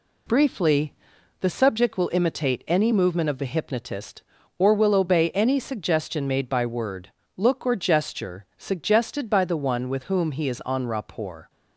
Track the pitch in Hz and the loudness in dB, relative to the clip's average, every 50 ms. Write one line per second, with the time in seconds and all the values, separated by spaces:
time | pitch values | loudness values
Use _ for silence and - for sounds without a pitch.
0 | _ _ _ _ _ - 220 269 302 277 - - 185 156 147 143 151 147 _ _ | _ _ _ _ _ 0 2 2 2 2 0 0 2 4 4 2 0 -2 _ _
1 | _ _ _ _ _ _ _ _ - 185 - - 262 277 226 214 240 240 - - | _ _ _ _ _ _ _ _ -4 -4 0 4 2 2 4 2 -2 0 0 -2
2 | 180 - - 185 175 165 - - 151 135 127 - _ - 170 190 214 233 226 196 | -2 0 2 2 0 0 -2 0 0 0 0 -2 _ 0 2 2 2 2 2 2
3 | 180 180 156 175 160 156 139 127 139 123 120 160 - - 139 117 _ - 117 98 | 2 2 2 0 -2 -2 -2 -4 -6 -2 -2 -4 -2 -2 -6 -6 _ -6 -8 -8
4 | 104 - - - _ _ _ _ _ _ _ _ 185 208 214 202 214 208 208 190 | -8 -12 -20 -20 _ _ _ _ _ _ _ _ 4 4 4 4 4 4 4 2
5 | 190 170 185 170 160 165 - 190 220 240 277 277 - - 269 208 - - 165 156 | 4 4 4 2 2 2 2 0 2 2 0 0 -2 -6 -10 -6 -2 0 0 0
6 | - - - 156 139 135 135 135 135 120 123 123 123 120 117 120 113 104 95 92 | 0 -4 -4 -4 -2 0 0 -2 -2 -2 -2 -2 0 -2 -2 -4 -4 -4 -6 -8
7 | 92 - _ _ _ _ _ - 196 240 254 _ - 254 240 190 - - 165 151 | -12 -16 _ _ _ _ _ 0 0 0 0 _ -2 -4 -4 -2 0 2 2 2
8 | 147 - - - 110 95 87 98 - _ _ _ - - 196 165 - - 214 226 | 0 -4 -10 -8 -8 -8 -8 -12 -14 _ _ _ -6 -6 -6 -4 0 2 2 2
9 | 226 - - 294 262 208 220 190 185 165 175 156 139 135 123 120 127 127 135 131 | 2 0 -6 -8 -4 0 0 0 2 0 -2 -2 0 0 0 -2 -2 -2 -4 -6
10 | - - 190 185 170 160 135 139 156 135 123 - - 127 131 131 127 120 113 107 | -4 -2 -2 0 0 -2 -2 -4 -4 -4 -4 -6 -4 -4 -4 -2 -2 -2 -4 -4
11 | - - - - 107 92 82 80 85 _ _ _ _ _ _ | -6 -8 -10 -8 -8 -8 -8 -14 -18 _ _ _ _ _ _